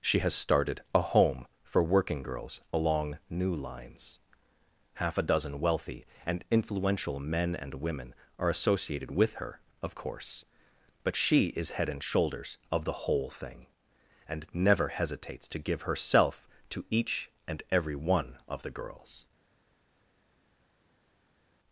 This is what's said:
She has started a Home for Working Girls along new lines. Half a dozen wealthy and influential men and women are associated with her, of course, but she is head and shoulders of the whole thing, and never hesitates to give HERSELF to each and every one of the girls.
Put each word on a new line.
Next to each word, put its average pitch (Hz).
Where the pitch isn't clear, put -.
She -
has 85
started 71
a 90
Home 71
for -
Working 82
Girls 58
along 78
new 90
lines. 65
Half 85
a 92
dozen 73
wealthy 78
and 87
influential 98
men 85
and 67
women 69
are 90
associated 80
with 104
her, -
of 120
course, -
but -
she 131
is -
head 80
and 73
shoulders 76
of 82
the -
whole 69
thing, 62
and 78
never 90
hesitates 73
to -
give 80
HERSELF -
to -
each -
and 80
every 78
one 76
of 69
the 69
girls. -